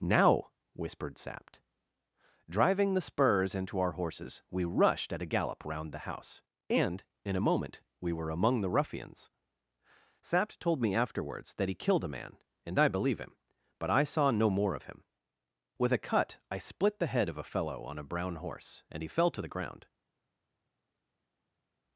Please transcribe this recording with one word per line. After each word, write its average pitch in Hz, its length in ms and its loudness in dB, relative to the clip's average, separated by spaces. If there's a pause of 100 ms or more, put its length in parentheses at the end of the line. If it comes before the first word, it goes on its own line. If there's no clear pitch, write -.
"Now!" 107 500 4 (220)
whispered 82 460 -8
Sapt. - 420 -12 (880)
Driving 185 460 4
the 185 120 0
spurs 101 460 4
into 95 240 -2
our 90 140 2
horses, 80 580 -4
we 92 160 0
rushed 101 480 0
at 80 80 -4
a 82 100 -6
gallop 87 320 -2
round 78 300 -6
the 73 160 -8
house, - 320 -10 (300)
and 117 320 0 (200)
in 98 120 -2
a 95 120 2
moment 123 340 -2 (200)
we 87 100 -2
were 80 200 -2
among 107 300 2
the 95 80 -2
ruffians. 90 600 -4 (960)
Sapt 185 360 0
told 160 220 2
me 104 140 4
afterwards 73 580 -2
that 95 160 0
he 95 60 -2
killed 185 280 2
a 80 80 -4
man, 55 260 -10 (280)
and 165 140 0
I 151 80 6
believe 101 320 0
him; - 180 -12 (400)
but 82 140 -2
I 123 120 4
saw 143 280 2
no 110 180 4
more 98 240 2
of 65 120 -8
him. - 180 -16 (760)
With 123 160 4
a 117 60 2
cut, - 380 0 (120)
I 98 80 -4
split - 400 0
the 170 80 0
head 113 240 2
of 73 80 -6
a 76 60 -6
fellow 76 400 -2
on 71 160 -8
a 73 100 -10
brown 87 280 -2
horse, - 520 -8
and 80 140 -6
he 78 120 -8
fell 170 140 4
to 110 140 -4
the 82 80 -6
ground. 57 400 -8 (2000)